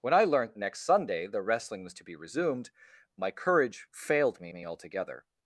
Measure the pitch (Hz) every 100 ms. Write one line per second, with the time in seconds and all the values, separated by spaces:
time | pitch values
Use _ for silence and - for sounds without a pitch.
0 | 123 175 214 143 117 104 98 - - 196
1 | 131 85 95 104 95 113 - 98 90 -
2 | - 80 82 139 170 127 120 _ - -
3 | _ - 95 - 185 175 127 - - -
4 | - 147 135 - 85 87 85 82 85 95
5 | 82 64 _ _